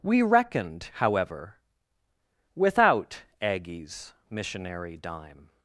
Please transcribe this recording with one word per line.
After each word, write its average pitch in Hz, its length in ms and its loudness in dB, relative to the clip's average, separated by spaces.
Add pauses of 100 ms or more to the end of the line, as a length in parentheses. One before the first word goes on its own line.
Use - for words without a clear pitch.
We 240 200 4
reckoned, 156 720 2
however, 95 600 0 (1000)
without 190 680 2 (180)
Aggie's 87 720 -6 (160)
missionary 90 680 -8
dime. 80 520 -12 (140)